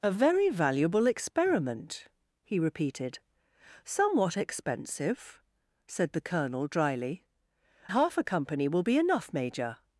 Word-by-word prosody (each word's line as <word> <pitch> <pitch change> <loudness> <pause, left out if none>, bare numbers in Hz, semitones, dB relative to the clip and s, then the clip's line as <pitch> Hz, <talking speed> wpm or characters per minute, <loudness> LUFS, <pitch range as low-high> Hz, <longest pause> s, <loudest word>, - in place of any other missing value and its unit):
"A 205 - +3
very 330 - +5
valuable 160 - +2
experiment," 250 - 0 0.4
he 195 - -2
repeated. 145 -5 -3 0.6
"Somewhat 340 - +2
expensive," 205 - -4 0.5
said 175 -3 -2
the 160 - -2
Colonel 145 -5 -2
dryly; 145 -1 -1 0.6
"half 335 +3 +2
a - - +4
company 145 - -1
will 175 +4 +2
be 245 +8 +3
enough, 345 - +2
Major." 125 -4 -4
170 Hz, 115 wpm, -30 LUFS, -, 0.6 s, very